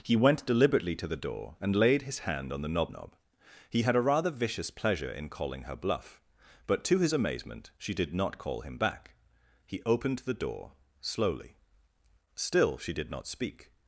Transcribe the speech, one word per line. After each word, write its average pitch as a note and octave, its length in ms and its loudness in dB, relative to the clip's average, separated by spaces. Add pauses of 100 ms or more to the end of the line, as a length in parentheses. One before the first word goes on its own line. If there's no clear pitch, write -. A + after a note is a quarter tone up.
He A#2 120 4
went C3+ 300 6
deliberately A#2+ 500 4
to E2+ 120 -6
the D#2 100 -2
door A1+ 440 -8
and G2 160 0
laid B2+ 280 6
his C3 160 -8
hand C#2 340 -6
on C#2 80 -4
the D2+ 80 -4
knob E2 240 0
knob. - 260 -14 (560)
He A#2 120 2
had A#2+ 140 4
a B2 60 6
rather D3+ 280 2
vicious A#2 400 -4
pleasure D#2+ 400 -2
in D2 180 -8
calling C2+ 340 -6
her C2 140 -10
bluff, - 440 -6 (460)
but G2 180 0
to F#3+ 140 2
his E3+ 140 2
amazement C2 680 -4
she - 160 -6
did E2+ 200 -2
not F#2+ 240 -2
call A#1+ 240 -6
him B1+ 160 -12
back. - 360 -4 (520)
He - 180 -8
opened B2 360 0
the B2+ 140 -4
door G#1 380 -6 (280)
slowly. E2 560 -2 (760)
Still G#2 440 2
she - 140 -8
did D#2 180 -6
not C#2 160 -8
speak. - 440 -8 (180)